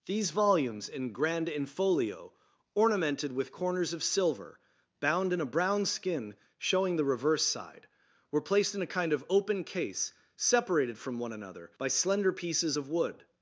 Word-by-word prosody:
These 200 -1 -1
volumes 160 - +2
in 130 -2 -5
grand 160 +8 0
in 150 -4 -2
folio, 195 - -1 0.4
ornamented 165 - +2
with 135 +1 -3
corners 180 -2 -2
of 165 - -5
silver, 175 -7 0 0.4
bound 175 +6 +2
in 180 -2 0
a - - -1
brown 185 +9 +1
skin 150 - -2 0.2
showing 185 -1 +1
the 155 -3 +1
reverse 140 +3 +2
side, - - -3 0.4
were 150 +1 +1
placed 200 +3 +2
in 200 - -4
a 180 - -2
kind 175 -3 -1
of 145 -1 -1
open 195 0 +2
case - - -3 0.2
separated 165 - +3
from 120 +2 -7
one 120 -1 -5
another 95 -5 -12
by 135 - -1
slender 190 +8 +3
pieces 165 -4 0
of 145 -1 -4
wood. 165 +1 -2
165 Hz, 165 wpm, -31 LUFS, 140-190 Hz, 0.4 s, separated